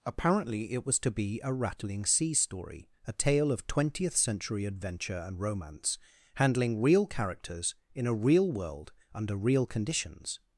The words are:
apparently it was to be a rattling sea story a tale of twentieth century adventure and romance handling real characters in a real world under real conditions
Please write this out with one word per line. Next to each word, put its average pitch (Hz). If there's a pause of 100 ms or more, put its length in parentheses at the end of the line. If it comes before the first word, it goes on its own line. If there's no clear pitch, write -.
apparently 120
it 123
was 127
to 123
be 104
a 135
rattling 104
sea 160
story - (180)
a 110
tale 143
of -
twentieth 156
century 104
adventure 92
and 90
romance 92 (360)
handling 123
real 175
characters 87 (200)
in 123
a 120
real 156
world 82 (200)
under 104
real 120
conditions - (180)